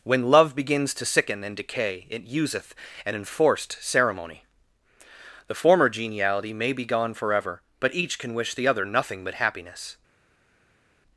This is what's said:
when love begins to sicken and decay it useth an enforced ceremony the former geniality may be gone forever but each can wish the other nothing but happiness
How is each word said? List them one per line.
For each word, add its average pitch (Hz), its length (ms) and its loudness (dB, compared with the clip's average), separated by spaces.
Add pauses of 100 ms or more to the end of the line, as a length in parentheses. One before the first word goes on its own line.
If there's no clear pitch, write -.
when 123 280 2
love 151 240 8
begins 143 400 -2
to 123 100 -8
sicken 107 380 0
and 104 120 -8
decay 101 540 -6
it 117 140 -10
useth 123 500 -4 (320)
an 107 100 -4
enforced 107 720 0
ceremony 92 640 -2 (1000)
the - 120 -8
former 160 300 6
geniality 107 640 -2
may 117 180 -2
be 131 140 -4
gone 113 280 0
forever 101 500 -2 (180)
but 131 120 0
each 175 240 -4
can 120 160 -8
wish 117 220 -4
the 127 140 2
other 107 160 0
nothing 101 400 -2
but 95 80 -6
happiness 92 640 -6 (1200)